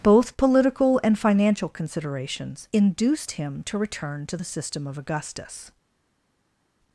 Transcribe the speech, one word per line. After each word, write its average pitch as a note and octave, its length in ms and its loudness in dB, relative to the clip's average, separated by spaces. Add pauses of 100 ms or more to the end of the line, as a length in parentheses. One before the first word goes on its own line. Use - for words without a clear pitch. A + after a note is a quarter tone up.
Both A3 320 6
political C4 680 4
and G#3+ 140 4
financial G3+ 520 2
considerations C#3 1040 -8
induced G#3+ 580 2
him C#3+ 320 -8
to - 140 -6
return D3 500 -6
to F3 100 -6
the E3+ 100 -8
system D3 420 -8
of C3+ 100 -10
Augustus. - 760 -10 (1200)